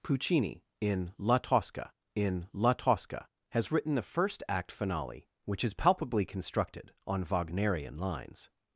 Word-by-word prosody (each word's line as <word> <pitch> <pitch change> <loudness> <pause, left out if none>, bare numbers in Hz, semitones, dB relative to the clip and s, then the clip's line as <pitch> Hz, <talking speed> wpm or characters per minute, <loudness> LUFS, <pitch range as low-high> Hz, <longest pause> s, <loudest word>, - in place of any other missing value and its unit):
Puccini, 140 - +1 0.2
in 95 -4 -1
"La 120 +5 +5
Tosca - - +1 0.2
in 95 -4 -1
La 120 +5 +5
Tosca," - - 0 0.3
has 115 +4 +1
written 155 -2 +2
a - - 0
first 190 +4 0
act 90 -2 -2
finale 95 -6 -4 0.2
which 100 +2 -1
is 110 - +1
palpably 125 - +3
constructed 95 -2 -4
on 95 -1 -1
Wagnerian 90 -1 -1
lines. 85 -7 -6
100 Hz, 135 wpm, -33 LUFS, 90-125 Hz, 0.3 s, La